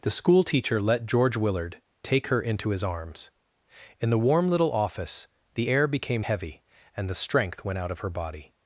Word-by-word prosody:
The - - -1
school 180 +1 +6
teacher 125 - +1
let 115 +3 +1
George 120 +1 +2
Willard 95 -6 -2 0.2
take 135 0 +1
her 125 -3 +2
into 110 -2 -3
his 100 -2 -1
arms. 85 -4 -4 0.7
In 115 - -1
the 115 - +3
warm 150 +10 +3
little 170 -3 +3
office 105 -2 -1 0.3
the 115 +1 -2
air 140 +4 +4
became 125 -6 -2
heavy 105 -8 -5 0.3
and 95 -2 -5
the - - -3
strength 100 0 +1
went 95 -1 -4
out 90 0 -5
of 90 - -8
her 100 - -5
body. 80 -3 -9
110 Hz, 195 wpm, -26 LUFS, 95-130 Hz, 0.7 s, school